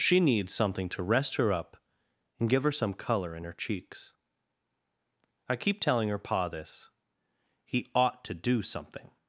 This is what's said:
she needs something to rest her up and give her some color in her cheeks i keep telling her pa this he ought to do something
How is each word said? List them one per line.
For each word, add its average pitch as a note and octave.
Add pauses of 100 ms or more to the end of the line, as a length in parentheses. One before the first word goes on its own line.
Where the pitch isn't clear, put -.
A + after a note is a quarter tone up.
she F3+
needs A#2
something F#2+
to -
rest A#2
her A2
up E2+ (640)
and A#2
give C3
her D3
some G#2+
color F#2
in E2+
her E2+
cheeks - (1400)
i B2+
keep G3+
telling A#2
her G#2
pa F#2+
this - (760)
he -
ought B2+
to -
do A#2
something - (180)